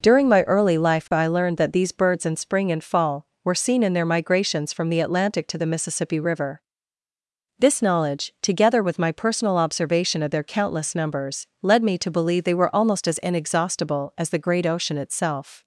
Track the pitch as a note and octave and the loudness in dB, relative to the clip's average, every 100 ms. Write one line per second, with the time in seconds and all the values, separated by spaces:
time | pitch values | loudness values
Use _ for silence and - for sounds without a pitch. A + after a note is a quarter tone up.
0 | G#3 C4 C4+ G3 - F#3+ G#3 D#3+ E3 D#3+ | 6 6 6 4 4 2 4 2 2 0
1 | - D#3+ D#3+ F3 F3+ E3+ D3+ F3+ F#3 - | 0 0 0 0 0 0 0 0 -2 0
2 | F#3 F3 E3 D#3+ - G3 F#3+ D#3+ - F3+ | 0 0 -4 -6 -2 -2 0 -4 -2 0
3 | D#3+ C#3+ _ _ F3+ F3+ - B3+ G#3 F3+ | 0 -2 _ _ -4 -2 0 2 2 2
4 | E3 E3+ D#3+ F#3 G3+ D#3 D3+ - E3 E3 | 0 0 2 0 0 -4 -6 -4 -2 0
5 | D#3 F3+ G3+ F3+ D#3 E3 E3 E3 - - | 0 0 0 -2 -6 -4 -2 -2 -4 -6
6 | D#3+ D#3+ E3 D#3+ C#3 C#3+ _ _ _ _ | -4 -2 -2 -2 -6 -8 _ _ _ _
7 | _ _ _ _ _ _ C4 - G#3 F3 | _ _ _ _ _ _ 2 4 2 2
8 | D3+ C#3+ - _ - F3 G#3+ A#3+ F#3 E3+ | 0 -2 -8 _ -4 4 4 4 0 0
9 | E3 D#3+ A3+ A3+ G#3+ F3+ E3 - D#3 E3+ | -2 0 -4 -2 0 0 0 -2 0 0
10 | F3 E3 D3+ D#3 D3 A3 G3+ E3 D3+ E3+ | 0 -2 -2 -2 -2 -4 -2 -4 -4 -4
11 | D#3 D3 C#3 - - _ F#3 A#3 A3 F3+ | -4 -4 -6 -10 -14 _ 2 4 4 -2
12 | - E3+ E3 F3 F3 F3 F3 G3+ A3+ F#3+ | -2 -2 0 0 0 0 2 2 2 0
13 | - D#3+ F3+ F3 D#3 E3+ F3 - D#3+ C#3+ | -2 -4 -2 -4 -2 -2 -2 -4 -4 -4
14 | C#3+ - E3 E3+ F3 F3 E3+ E3+ - D3 | -4 -6 -4 -2 0 0 0 -2 -4 -4
15 | C3+ - E3+ C#3 - - | -6 -4 -4 -4 -10 -20